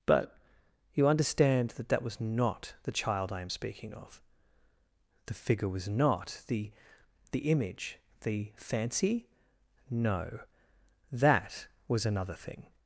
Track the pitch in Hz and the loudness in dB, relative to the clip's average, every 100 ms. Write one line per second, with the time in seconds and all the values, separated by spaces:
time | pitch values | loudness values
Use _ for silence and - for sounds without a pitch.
0 | - 69 - - _ _ _ _ _ - | 6 4 4 -12 _ _ _ _ _ 2
1 | 143 151 147 - 139 131 117 - 123 127 | 4 4 2 4 4 6 2 -4 0 0
2 | 120 - 110 113 120 - - - - - | 0 -4 -2 2 0 0 -14 -10 -6 -4
3 | - 98 95 95 87 - 110 101 110 - | -2 -2 -2 -6 -8 -8 -8 -8 -14 -14
4 | - - _ _ _ _ _ _ _ _ | -16 -20 _ _ _ _ _ _ _ _
5 | _ _ - 107 - 107 101 92 95 104 | _ _ -12 -8 0 0 0 -2 -2 2
6 | 147 95 98 - - 117 107 - - - | 2 2 -4 -16 -6 -4 -4 -14 -20 -20
7 | _ _ _ 127 147 156 98 - - - | _ _ _ -4 2 0 0 -6 -12 -12
8 | _ _ 117 107 104 - - 113 117 - | _ _ -4 -2 -4 -10 -4 -2 -2 0
9 | 190 233 - _ _ _ _ _ - 117 | 0 0 -6 _ _ _ _ _ -6 0
10 | 113 92 82 - - _ _ _ _ _ | 2 0 -2 -10 -16 _ _ _ _ _
11 | _ 123 139 110 95 - - _ - 117 | _ 4 6 6 0 -16 -18 _ -2 0
12 | 110 101 95 85 - - - _ | 0 -2 -4 -8 -12 -14 -18 _